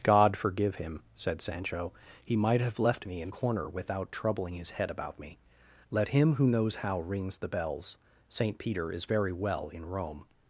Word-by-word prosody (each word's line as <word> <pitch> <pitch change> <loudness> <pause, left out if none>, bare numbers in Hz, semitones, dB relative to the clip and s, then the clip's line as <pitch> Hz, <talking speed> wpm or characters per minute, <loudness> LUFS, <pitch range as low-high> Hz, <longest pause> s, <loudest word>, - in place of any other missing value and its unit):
"God 105 -1 +9
forgive 100 0 0
him," 80 -3 -8
said - - 0
Sancho; 85 -1 -2 0.3
"he 120 - 0
might 115 +3 +5
have 120 -2 -1
left 120 0 +3
me 90 -3 -7
in 95 - -7
corner 110 +1 -1
without 95 +1 -5
troubling 95 -5 -2
his 85 -1 -4
head - - -2
about - - -7
me; - - -14 0.5
'let 105 -1 +2
him 150 +3 +7
who 135 -2 +5
knows 110 -2 +3
how 95 -3 -2
rings 95 +2 -2
the - - -5
bells; - - -3 0.3
'Saint 110 -3 0
Peter 85 -8 -3
is 85 - -1
very 105 -4 +2
well 100 +3 -2
in 85 -1 -12
Rome. 85 -5 -6
100 Hz, 190 wpm, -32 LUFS, 90-110 Hz, 0.5 s, God